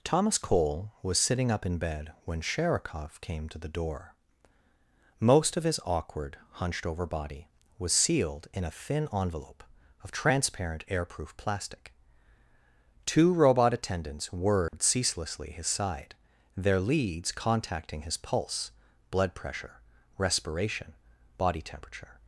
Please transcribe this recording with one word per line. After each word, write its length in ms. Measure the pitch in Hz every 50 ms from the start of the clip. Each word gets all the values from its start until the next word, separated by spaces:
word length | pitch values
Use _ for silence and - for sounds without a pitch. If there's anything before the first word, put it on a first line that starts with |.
| _
Thomas 340 | - - 175 202 220 208
Cole 540 | - - - 104 90 78 73 76 78 98 107 - _ -
was 160 | 95 87 -
sitting 320 | - - 131 127 127 120
up 140 | 110 104 -
in 120 | 92 87
bed 360 | 82 87 82 78 76 76 78 - - _
when 160 | - 82 80
Sherikov 800 | - - - - 165 175 143 - - - - 80 76 - - -
came 260 | - - 82 78 78
to 120 | 82 - 78
the 100 | 80 80
door. 460 | 78 87 82 80 76 - - - - _ _ _ _ _ _ _ _ _ _ _ _ _ _ _ _ _ _ _ _ _
Most 360 | 110 117 135 156 151 - -
of 80 | 180 160
his 160 | 165 156 - -
awkward, 520 | 90 87 80 - - - 76 73 69 - - - _ -
hunched 320 | - 92 87 - - -
over 200 | 87 80 85 87
body 420 | 78 82 78 73 71 73 67 - _ _ _ _ _ _
was 160 | - 92 85 -
sealed 540 | - - - 170 143 92 76 73 73 - - -
in 100 | 98 92
a 160 | 82 - -
thin 280 | - - 139 151 151 - -
envelope 500 | 98 92 90 82 76 67 - - _ - - - - - - - _ -
of 80 | -
transparent 760 | - - - 123 131 139 131 - - - 92 82 80 78 - -
airproof 480 | 98 90 85 - - - 78 - -
plastic. 560 | - - 110 104 98 - - - - _ - - - _ - - - _ - - _ - _ _ _ _ _ _ _ _ _ _ - -
Two 280 | - - 160 165 180 180
robot 400 | 170 151 131 127 123 117 120 120
attendants 600 | - - - 95 87 80 73 71 76 - - -
whirred 500 | 87 90 104 104 95 87 80 - - -
ceaselessly 680 | - - 131 120 - - 85 80 - - - 73 73
his 160 | 76 - 82
side, 480 | - - - 101 95 85 69 - - - _ _ _ _ _ _ _ _
their 220 | 98 92 101 95 95
leads 520 | 92 107 151 165 123 95 80 85 87 -
contacting 720 | - - - 113 113 113 - - 90 80 - - - 76 76
his 140 | 85 -
pulse, 540 | - - - - 113 76 - - - - - - - _ _ _ _ _ _
blood 220 | - 92 95 92 -
pressure, 480 | - - 69 67 - - - - - - - _ - _ _ _
respiration, 760 | - 95 90 - - - 82 78 85 104 110 - - - - - _ _ - - _ - - _
body 240 | - 92 90 85 80
temperature. 540 | - - - 71 - - - - - - - - -